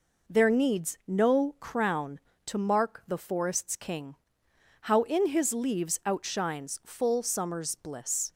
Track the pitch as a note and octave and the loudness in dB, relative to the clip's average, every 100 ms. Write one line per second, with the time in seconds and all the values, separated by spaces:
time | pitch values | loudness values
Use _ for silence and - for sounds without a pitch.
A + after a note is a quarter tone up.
0 | _ _ _ F#3 A3 A#3 C#4 G3 E3 - | _ _ _ 4 6 6 2 0 -4 -10
1 | - F#3+ A3+ C4+ C#4+ - - A#3 G#3+ D#3+ | -4 2 4 4 2 -4 -6 -2 0 0
2 | C#3+ C#3+ _ _ - - G3 G#3 A3+ - | -4 -12 _ _ -8 -4 2 2 2 -4
3 | - F3+ - F3 F3 F#3 - - - D#3+ | -6 -6 -2 -2 0 -2 -6 -8 -6 -6
4 | C#3 C#3 _ _ _ _ _ _ - A3 | -8 -16 _ _ _ _ _ _ 2 2
5 | A#3 D#4+ F#4+ D4+ C#4+ A#3 B3+ F#3+ E3 - | 4 2 2 2 0 -2 -2 -2 -2 -4
6 | G3 G3 - G#3 F3 D3+ C#3 - - - | -2 -4 -4 -2 -2 -4 -8 -12 -12 -2
7 | A#3+ A#3+ A#3 - F3 E3+ D#3 - D#3 C3+ | 0 0 -2 -2 -2 -4 -6 -8 -10 -10
8 | - - - | -6 -4 -4